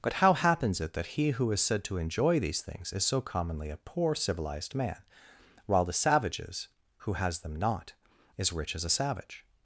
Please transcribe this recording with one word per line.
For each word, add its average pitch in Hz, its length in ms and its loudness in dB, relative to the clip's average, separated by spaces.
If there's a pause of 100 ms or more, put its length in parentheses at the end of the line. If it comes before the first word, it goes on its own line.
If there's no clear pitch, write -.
But - 120 -2
how 190 200 6
happens 139 480 2
it 80 120 -2
that 85 140 -2
he 147 240 0
who 120 200 2
is 101 100 2
said 104 240 0
to 95 120 -2
enjoy 120 420 2
these 76 220 -2
things - 300 -10
is 95 140 -2
so 135 160 0
commonly 82 480 -4
a 76 80 -6
poor 165 380 -2
civilized 76 580 -4
man, 127 280 -2 (640)
while 92 200 4
the 87 80 -4
savages, - 760 0 (320)
who 107 140 -4
has 87 260 -2
them 78 160 -8
not, 98 380 -2 (440)
is 98 140 0
rich 80 240 -4
as 82 80 -6
a 85 60 -4
savage? - 560 -4 (200)